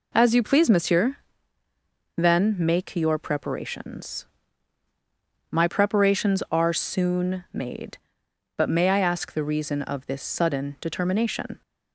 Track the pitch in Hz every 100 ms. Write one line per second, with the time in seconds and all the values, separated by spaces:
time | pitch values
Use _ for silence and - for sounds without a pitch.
0 | _ 214 240 240 220 277 311 180 - 175
1 | 233 269 _ _ _ _ _ _ _ _
2 | _ - 170 170 208 190 165 170 - 175
3 | 160 156 - 147 147 131 - - - -
4 | - - - _ _ _ _ _ _ _
5 | _ _ _ _ _ 160 170 - 202 208
6 | 196 196 202 190 - 165 170 165 - -
7 | 180 180 180 185 - - 123 - - -
8 | _ _ _ _ _ - 151 165 180 196
9 | 180 175 - - 147 151 151 143 - 139
10 | - 139 - - 165 139 143 139 165 -
11 | 180 196 233 - - - _ _ _